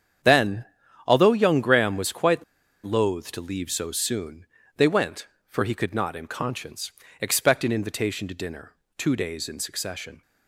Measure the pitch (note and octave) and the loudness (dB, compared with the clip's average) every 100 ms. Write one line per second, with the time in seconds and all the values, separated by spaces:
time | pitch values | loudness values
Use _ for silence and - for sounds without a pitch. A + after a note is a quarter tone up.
0 | _ _ B2 C#3 G#2+ G2+ - _ _ - | _ _ 6 6 4 -4 -10 _ _ -12
1 | - C3 G3 A3+ G3+ D3 A#2 B2+ G#2+ G2 | 2 6 6 6 4 4 4 4 4 -2
2 | F#2+ - E3+ E3 - _ _ _ G2+ A2 | -4 0 0 0 -4 _ _ _ -2 2
3 | G#2 F2 - - F2 F#2+ E2+ - E2+ E2 | 2 0 -8 -12 -8 -6 -6 -6 -6 -6
4 | - A#2 D#2+ D#2+ - _ _ - D3 G3 | -4 -4 -6 -14 -20 _ _ 2 4 4
5 | F2 - - _ _ - G#2 - G2+ G#2 | -2 -8 -18 _ _ -4 -4 -2 -4 -2
6 | G2+ E2 E2 - A#2+ B2 - - - _ | -4 -6 -12 -6 -6 -6 -12 -12 -14 _
7 | - - G#2+ - C#3+ B2+ A#2+ A2+ G#2 - | -20 -12 -4 2 4 2 0 -2 -4 -4
8 | G#2+ - F#2+ F2+ F2+ D2+ - _ _ - | -4 -4 -8 -8 -10 -10 -18 _ _ -4
9 | D#3 A#2 F2 E2 - D#2 - - G2 F2 | -2 -2 -4 -6 -10 -10 -10 -8 -10 -10
10 | - D#2 _ _ | -14 -18 _ _